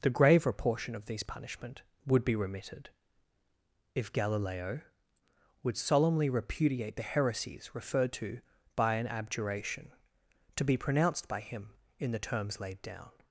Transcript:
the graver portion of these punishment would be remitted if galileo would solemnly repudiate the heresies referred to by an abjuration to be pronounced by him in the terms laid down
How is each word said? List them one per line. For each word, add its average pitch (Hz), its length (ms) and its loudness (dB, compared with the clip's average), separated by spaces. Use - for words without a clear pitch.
the 139 80 2
graver 143 420 8
portion 117 440 -2
of 104 100 -10
these 110 180 -6
punishment - 600 -10
would 131 180 6
be 117 100 4
remitted 98 540 -6
if 117 180 -4
galileo 104 680 -2
would 123 140 -2
solemnly 151 520 4
repudiate 123 680 0
the - 60 -6
heresies - 720 -2
referred 127 400 0
to 110 260 -8
by 113 200 2
an 117 120 -2
abjuration 110 880 -4
to - 80 0
be 135 140 4
pronounced 147 500 2
by 101 140 -4
him 104 320 -10
in 131 120 -2
the 113 80 -2
terms 104 400 -4
laid 95 240 -8
down 92 260 -12